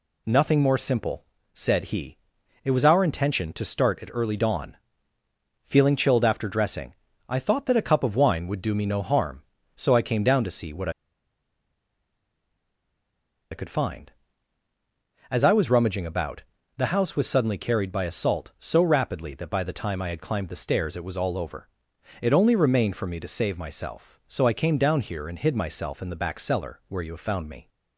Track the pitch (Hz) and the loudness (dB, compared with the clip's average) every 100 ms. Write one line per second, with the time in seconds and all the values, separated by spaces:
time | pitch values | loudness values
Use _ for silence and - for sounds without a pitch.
0 | _ _ - 123 151 151 139 131 - 123 | _ _ 2 2 4 4 4 2 2 0
1 | - 69 _ _ _ - - 95 87 101 | -2 -6 _ _ _ -4 0 0 0 -6
2 | 65 - _ _ _ _ 135 127 147 175 | -6 -14 _ _ _ _ -2 4 6 6
3 | 180 - 143 139 82 - 104 - 123 92 | 2 0 -2 0 -4 -4 -6 0 0 0
4 | 101 120 113 104 110 90 58 - _ _ | -6 -4 -2 0 0 -2 -6 -16 _ _
5 | _ _ _ _ _ _ _ 139 139 143 | _ _ _ _ _ _ _ 4 4 2
6 | 139 120 113 107 104 107 104 - 65 _ | 4 4 4 0 -2 0 0 -2 -6 _
7 | _ _ - 131 - 220 - 240 - 156 | _ _ -8 -4 0 -2 2 0 2 2
8 | 123 104 139 82 87 101 104 104 101 101 | 2 2 2 2 -2 -4 -2 -2 -2 -4
9 | 98 139 80 67 _ _ _ - - 120 | 0 0 0 -8 _ _ _ -4 2 2
10 | 117 110 104 135 98 - 78 78 87 - | 2 0 2 2 0 -4 -4 -6 -6 -6
11 | _ _ _ _ _ _ _ _ _ _ | _ _ _ _ _ _ _ _ _ _
12 | _ _ _ _ _ _ _ _ _ _ | _ _ _ _ _ _ _ _ _ _
13 | _ _ _ _ _ - 95 - 123 67 | _ _ _ _ _ -12 -6 -2 -4 -6
14 | - _ _ _ _ _ _ _ _ _ | -18 _ _ _ _ _ _ _ _ _
15 | _ _ _ 123 139 220 131 120 117 95 | _ _ _ 2 4 4 4 4 4 0
16 | 85 85 73 - - _ _ - 123 196 | -4 -4 -4 -8 -18 _ _ -4 -2 0
17 | 190 - - 135 113 98 - 117 98 98 | 0 0 2 2 0 -2 0 0 0 -4
18 | 90 - 139 85 - _ - 160 175 147 | -2 0 0 -2 -6 _ 0 2 4 2
19 | 123 87 78 71 85 98 90 - 107 95 | 0 -6 -8 -10 -4 -2 -2 -4 -4 -4
20 | 90 85 - 104 92 90 - 120 78 85 | -4 -6 -6 -6 -4 -4 -2 -2 -2 -6
21 | 87 90 92 90 82 64 _ _ _ _ | -6 -4 -2 -2 -6 -10 _ _ _ _
22 | _ - 120 147 220 226 143 127 107 - | _ -4 2 4 4 4 4 4 0 -2
23 | 92 85 80 - 107 87 78 - 69 53 | -6 -4 -2 -2 -2 -4 -6 -6 -6 -10
24 | - _ _ - 127 113 160 143 139 160 | -20 _ _ 2 2 2 0 2 2 2
25 | 104 82 76 87 156 123 80 - 76 71 | -2 -6 -8 -2 -2 0 -2 -2 -4 -6
26 | 90 82 85 - - 123 67 - _ 95 | -8 -4 -4 -2 0 -2 -4 -14 _ -6
27 | 82 82 - 98 78 64 - _ _ | -6 -6 -4 -4 -4 -12 -18 _ _